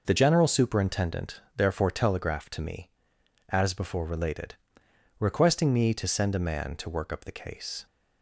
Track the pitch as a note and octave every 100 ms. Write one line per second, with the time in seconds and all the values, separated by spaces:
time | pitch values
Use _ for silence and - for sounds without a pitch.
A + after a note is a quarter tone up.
0 | - - C3+ E3+ E3 - B2 G#2+ G2 -
1 | F2 E2+ F2+ - _ - G2 - F#2+ -
2 | A2+ F#2 E2 D2+ - - D#2+ F2 - _
3 | _ _ _ _ _ F#2+ F#2+ F#2 F2+ F#2
4 | E2 E2 E2 D2+ D#2+ - _ _ _ _
5 | _ _ G#2+ - E3+ - D3+ B2 A2+ A2
6 | - - G2+ G2 F2 D2+ C#2+ D2 E2+ E2
7 | D#2 - - - - - - - - _
8 | _ _